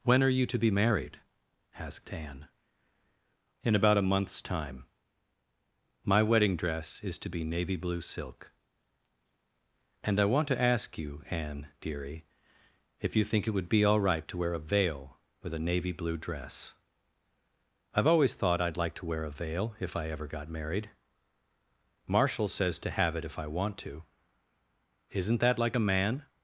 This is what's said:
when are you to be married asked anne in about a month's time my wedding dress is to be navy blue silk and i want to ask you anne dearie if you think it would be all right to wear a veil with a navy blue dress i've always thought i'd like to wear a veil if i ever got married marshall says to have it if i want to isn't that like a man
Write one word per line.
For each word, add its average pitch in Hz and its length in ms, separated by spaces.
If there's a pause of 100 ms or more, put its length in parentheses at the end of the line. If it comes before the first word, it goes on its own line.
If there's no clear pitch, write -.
when 127 200
are 135 60
you 127 180
to - 100
be 110 140
married 101 480 (560)
asked - 360
anne 76 360 (1160)
in 110 120
about 104 240
a 98 80
month's 98 340
time 71 440 (1200)
my 101 200
wedding 107 340
dress 80 460
is 95 160
to - 100
be 82 140
navy 85 320
blue 87 260
silk - 500 (1500)
and 101 160
i 101 60
want 135 220
to 127 140
ask 123 360
you 76 320
anne 73 380 (140)
dearie 73 440 (760)
if - 160
you 107 80
think 104 220
it 107 80
would 92 160
be 107 160
all 107 140
right 87 280
to - 100
wear 87 160
a 82 60
veil 78 600 (240)
with 82 100
a 80 120
navy 87 260
blue 82 260
dress - 560 (1200)
i've 107 140
always 156 260
thought 87 280
i'd 87 160
like 85 180
to - 100
wear 80 180
a 78 80
veil 82 480
if - 160
i 80 140
ever 76 160
got 76 240
married 82 400 (1160)
marshall 110 400
says 92 320
to - 100
have 85 260
it 82 100
if 78 120
i 78 80
want 90 340
to 78 240 (1080)
isn't 101 300
that 123 180
like 117 180
a 107 140
man 101 360 (180)